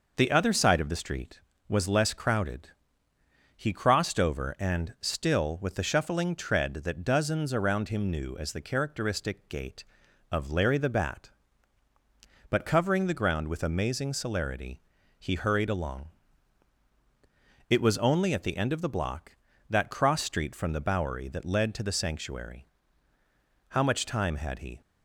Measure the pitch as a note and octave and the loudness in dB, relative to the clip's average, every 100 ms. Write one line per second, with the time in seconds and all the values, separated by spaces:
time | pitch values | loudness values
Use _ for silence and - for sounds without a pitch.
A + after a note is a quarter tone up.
0 | _ - B2+ D3+ A3+ - A2+ E2+ D2 E2 | _ 2 4 4 4 4 6 6 2 -4
1 | - C2+ B1+ - _ _ - G#2 F#2 G#2 | -4 -6 -6 -14 _ _ -2 0 2 2
2 | A2 - - A2 E2 B1+ - _ _ _ | 2 0 0 0 -2 -6 -14 _ _ _
3 | _ _ _ _ _ _ A2 - B2 C3+ | _ _ _ _ _ _ -4 2 4 4
4 | F3 - F2 C#2+ C2+ - F#2+ F2 E2+ - | 4 2 2 2 -4 -2 -2 0 -2 -6
5 | - - E3 C3 D#2 E2+ F#2+ F#2+ F#2+ D3+ | -6 -2 0 0 0 -2 -4 -4 0 0
6 | D#3 E3+ F3 E3+ - F2+ C#2 D2 D2+ E2 | 0 -2 -2 -4 0 0 0 -2 -6 -4
7 | F2 C#3 D3+ D#3+ D3 B2+ G2 G#2 G#2+ G#2+ | 0 0 0 -2 -2 0 0 0 0 0
8 | G2+ D#2+ B1+ C2 D#2+ - - C3 D3 C3+ | 0 -2 -4 -6 -8 -8 -4 -2 -2 -2
9 | G#2+ G2+ G#2+ G2 _ C#2+ C2 - - _ | -2 -2 -6 -8 _ -8 -8 -12 -20 _
10 | _ _ _ E2 C#2 D#2+ G#2+ C#3+ C#3+ A2+ | _ _ _ -4 0 2 4 2 2 0
11 | D2 - - _ _ _ _ _ _ _ | -2 -6 -20 _ _ _ _ _ _ _
12 | _ _ - _ - G#2 - D#3+ F3+ F#3+ | _ _ -20 _ -2 -2 2 2 4 2
13 | F#3 D3 G2+ D#2 D#2 E2 E2+ E2+ A2 B2+ | 2 2 2 2 -2 -2 0 0 0 -2
14 | C#3 C3+ B2 G2+ C#2+ B1+ B1+ C2 _ _ | -4 -4 -4 -2 -2 -6 -10 -12 _ _
15 | _ _ - F2 G#2+ G#2 G#2+ G2 D#2 C2+ | _ _ -4 0 2 2 2 -2 -4 -8
16 | D#2 _ _ _ _ _ _ _ _ _ | -14 _ _ _ _ _ _ _ _ _
17 | _ _ _ _ _ _ _ B2 A2+ G2 | _ _ _ _ _ _ _ 4 4 4
18 | A#2 D#3+ F#3+ B2 - E2+ A2 D#3+ E3+ G2+ | 2 4 2 0 -2 -2 -2 -2 -2 -2
19 | C2 C2+ - _ _ _ _ G#2+ - - | -4 -6 -14 _ _ _ _ 0 0 2
20 | C#3 D3+ - - D2+ - F2 D#2 D2 F#2+ | 2 2 -2 -4 -4 -4 -2 0 0 0
21 | C#2+ B1+ C2+ D2 F2 G2+ A2 - G2+ - | 0 -4 -8 -8 0 0 0 -2 -4 -2
22 | E2+ D#2+ - C2 A#1 A#1+ - _ _ _ | -2 -4 -6 -8 -10 -14 -20 _ _ _
23 | _ _ _ _ _ _ _ C3+ C3+ A#2+ | _ _ _ _ _ _ _ 0 2 0
24 | - A2+ F#2+ D2+ D2 B1+ C2 A#1+ _ _ | -2 0 0 0 -4 -6 -10 -14 _ _